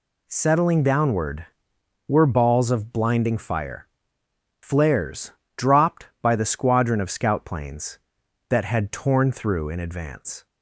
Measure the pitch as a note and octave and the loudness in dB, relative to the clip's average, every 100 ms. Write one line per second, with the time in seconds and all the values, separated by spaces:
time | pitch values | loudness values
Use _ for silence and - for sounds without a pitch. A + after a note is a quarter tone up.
0 | _ _ _ - D#3 D#3+ F3 E3 C3+ C3+ | _ _ _ -4 0 2 4 2 2 2
1 | D3+ G2 D2+ D2+ - _ _ _ _ _ | 2 0 -2 -6 -12 _ _ _ _ _
2 | - C#3+ D3+ A#2+ A#2+ A#2+ A#2+ A#2+ A2 A2+ | 0 4 4 4 4 2 2 -2 -2 -2
3 | A2+ A#2+ A2+ A2+ - E2 C#2+ A#1+ - _ | 0 0 0 -2 -4 -6 -6 -12 -18 _
4 | _ _ _ _ _ _ - C#3 D#3 B2 | _ _ _ _ _ _ -2 2 2 2
5 | C#2+ - - _ _ - B2 C#3 E3 _ | -2 -10 -16 _ _ -4 4 4 4 _
6 | - _ A#2 A2+ A2 - C3 B2 A#2 A2 | -20 _ 0 0 -2 -2 2 2 2 0
7 | F#2 - A#2 G#2+ - E2 C#2+ D2 - - | -2 -2 -2 -2 -4 -8 -8 -10 -14 -16
8 | _ _ _ _ _ A#2+ G#2 A2+ G2+ - | _ _ _ _ _ -2 0 -2 -4 -4
9 | C#3 C3 C3 - A2 F2 D2+ F2 E2+ F2 | 0 2 0 0 -2 -2 -2 -6 -6 -8
10 | D2+ A#1 - - _ _ | -10 -12 -16 -16 _ _